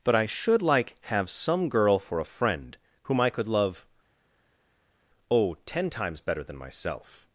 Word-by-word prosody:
But 120 - +4
I 110 0 +4
should 225 - +2
like 140 -7 +3
have 100 -4 -1
some 170 - +1
girl 105 -5 +5
for 85 -3 -5
a - - -3
friend 65 -3 -2 0.3
whom 135 -2 0
I 125 0 +5
could 115 -2 -4
love, 100 -6 0 1.4
oh, - - +3
ten 180 +3 -2
times 90 - -5
better - - -3
than 70 - -14
myself." 65 0 -7
110 Hz, 165 wpm, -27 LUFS, 95-135 Hz, 1.4 s, girl